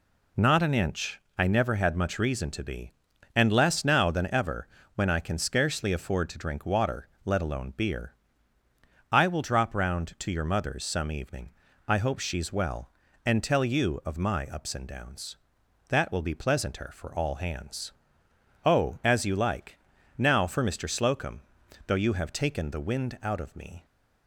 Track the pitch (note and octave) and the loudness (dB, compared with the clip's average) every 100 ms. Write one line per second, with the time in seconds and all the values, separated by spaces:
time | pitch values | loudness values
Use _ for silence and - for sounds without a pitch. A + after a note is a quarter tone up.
0 | _ _ _ - A#2 D#3+ E3 C3 E2 - | _ _ _ 2 4 4 4 2 2 -2
1 | - - _ - F#2 A2 B2 G#2 F#2 E2+ | -8 -10 _ 0 4 4 4 2 2 2
2 | F2 - A#2+ B2 D2+ - C2 B1 A#1+ _ | -2 0 -2 0 -4 -6 -8 -8 -12 _
3 | _ _ _ A#2 A2+ A2 D#3+ - C#3+ D3+ | _ _ _ 4 6 6 4 2 2 4
4 | F2 E2+ F2+ C3 F2 A#1 - - _ - | 4 2 0 0 -2 -6 -10 -20 _ -2
5 | G2 E2 - D#2+ - B2+ D3 - G#2+ F2 | 2 0 -2 -4 0 2 0 0 0 -2
6 | - F#2 E2 - E2+ C#2+ D#2+ G#2 G2 A#1+ | 0 0 0 -4 -6 -4 0 2 2 -2
7 | - _ G2 G2 D#2+ C#2 C2 - A2 B1+ | -12 _ -2 0 0 -4 -6 -4 -4 -4
8 | A#1 _ _ _ _ _ _ _ _ _ | -8 _ _ _ _ _ _ _ _ _
9 | _ A#2+ F3+ E3+ - A#2+ A2+ G#2 F#2 F2 | _ 4 4 0 2 2 2 0 0 0
10 | E2 - - E2 D#2 G2+ D2+ C2 - E2+ | -4 -6 -4 -2 0 0 -2 -8 -4 -4
11 | D2+ D2+ B1+ B1 A#1 _ _ _ - G#2+ | -2 -6 -8 -12 -14 _ _ _ -2 0
12 | B2 C3+ - F2 E2 G2+ F2 A#1 A#1 _ | 0 -2 -4 -4 -2 -2 -2 -4 -12 _
13 | _ _ - A2+ - C#3+ C3 C#3 G#2+ C#2 | _ _ 0 0 2 0 2 0 0 -2
14 | D#2+ D#2 G2 F2+ C2+ D2 - C#2 C2 C2+ | -6 -2 -2 -2 -4 -8 -8 -10 -10 -12
15 | A#1+ C#2 - - _ _ _ _ _ C3+ | -12 -14 -14 -16 _ _ _ _ _ 0
16 | E3 F#2 E2+ D2+ - C#3+ - - - - | 0 -2 -2 -2 0 0 -2 -8 -16 -14
17 | D#2+ - D#2+ C#2+ F2 C#2 - - - _ | -8 -4 -4 -4 -6 -6 -10 -12 -14 _
18 | _ _ _ _ _ _ D3+ D#3+ C#2+ D#2 | _ _ _ _ _ _ 2 4 2 0
19 | A#2+ A#2+ G2+ F#2+ A#2 C2 - - _ _ | 2 2 2 0 0 -2 -10 -20 _ _
20 | _ - C3+ B2+ F2+ - A#2 - E2+ - | _ 0 4 4 2 0 0 -2 -6 0
21 | A#2+ C#3 C#2 A#1 _ _ _ - - G2 | 0 0 -6 -12 _ _ _ -20 -2 2
22 | A2 F#2+ E2+ - C#3+ A#2 D#2 D2 D2+ C3 | 2 0 -4 -2 -4 -2 -4 -4 -4 -2
23 | B2+ - G#2+ G2 D#2 - D2 E2+ _ _ | -4 -6 -6 -4 -6 -12 -14 -16 _ _
24 | _ _ | _ _